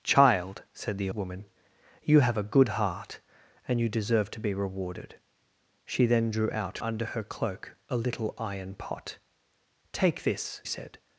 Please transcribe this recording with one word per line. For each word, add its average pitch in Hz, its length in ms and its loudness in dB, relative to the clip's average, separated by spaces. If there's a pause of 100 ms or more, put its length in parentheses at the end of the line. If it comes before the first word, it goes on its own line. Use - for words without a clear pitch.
"Child," 101 600 4 (100)
said 104 240 -4
the 98 160 0
woman, 92 320 -6 (580)
"you 151 180 8
have 117 160 2
a 107 60 0
good 123 260 6
heart, 98 500 -4 (480)
and 123 120 0
you 117 80 2
deserve 107 440 2
to - 80 -10
be 107 140 -2
rewarded." 95 640 -4 (680)
She - 220 2
then 113 240 2
drew 110 220 0
out 98 300 -4
under 113 240 -4
her 110 180 -6
cloak - 520 -6 (140)
a 131 60 -2
little 117 420 -2
iron 98 380 -6
pot. - 420 -8 (760)
"Take 185 300 0
this," - 400 -4
said. - 360 -10 (180)